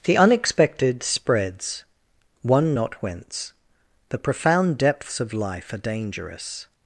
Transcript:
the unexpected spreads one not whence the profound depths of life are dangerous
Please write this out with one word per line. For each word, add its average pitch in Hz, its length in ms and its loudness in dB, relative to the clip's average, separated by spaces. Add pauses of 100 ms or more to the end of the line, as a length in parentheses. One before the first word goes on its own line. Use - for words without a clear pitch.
the 175 120 4
unexpected 175 840 4
spreads - 800 -2 (580)
one 143 320 2
not - 300 -4
whence - 480 -10 (580)
the 127 80 -4
profound 165 600 2
depths 139 420 0
of 110 140 -4
life 98 400 -6
are 104 100 -10
dangerous 101 840 -8 (200)